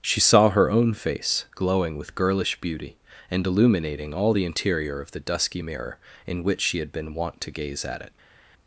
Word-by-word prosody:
She - - +1
saw 105 +1 +9
her 100 - +4
own 115 0 +3
face, - - -1
glowing 90 -4 -1
with 75 - -11
girlish 95 0 0
beauty, 80 -3 -8 0.3
and 90 0 -1
illuminating 85 -8 +2
all 105 +6 +2
the 100 -4 +1
interior 80 -4 -2
of 70 - -13
the - - -9
dusky 90 - -1
mirror 80 -3 -8 0.3
in 90 -1 -5
which 100 +1 -1
she - - +1
had 75 -3 -6
been 80 -1 -8
wont 85 0 -6
to - - -6
gaze 75 -2 -6
at - - -7
it. - - -16
90 Hz, 195 wpm, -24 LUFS, 75-95 Hz, 0.3 s, saw